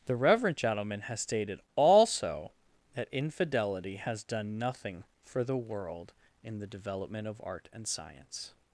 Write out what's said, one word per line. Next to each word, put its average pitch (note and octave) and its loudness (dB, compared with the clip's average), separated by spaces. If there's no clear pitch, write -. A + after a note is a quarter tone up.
The B2+ 2
reverend F3 4
gentleman G#2 0
has A2+ -6
stated G#2 -2
also D3 6
that A#2+ -4
infidelity A2+ 0
has A2 -4
done G#2+ -4
nothing A2 -6
for B2+ -2
the C3 0
world F#2+ -8
in A2 -8
the G#2 -6
development G2 -6
of G#2+ -8
art F#2 -8
and A2 -10
science. - -10